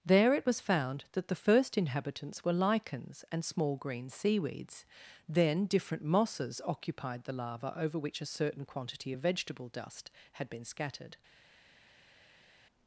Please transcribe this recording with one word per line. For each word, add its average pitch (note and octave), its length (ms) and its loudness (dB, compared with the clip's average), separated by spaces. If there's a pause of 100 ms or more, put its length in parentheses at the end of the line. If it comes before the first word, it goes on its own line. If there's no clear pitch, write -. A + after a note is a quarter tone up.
There G3 300 8
it D#4 140 2
was B3 160 2
found C#3 500 2
that - 160 -2
the F3 80 0
first A#3+ 420 4
inhabitants C#3+ 640 -2
were F3 100 2
lichens F#3 760 0
and E3 120 -2
small D3 320 0
green C3 320 -6
seaweeds; F#3 800 -2 (420)
then E3 380 4
"different F3+ 380 0
mosses D3+ 600 2
occupied B2+ 600 -6
the C#3+ 80 -6
lava A#2+ 440 -6
over D#3+ 220 -2
which D3 240 -4
a D3+ 40 -6
certain D3 380 -2
quantity C3 480 -8
of C3 120 -6
vegetable C#3 480 -2
dust - 420 -12 (220)
had C3+ 160 -8
been A#2 160 -10
scattered." - 520 -8 (1700)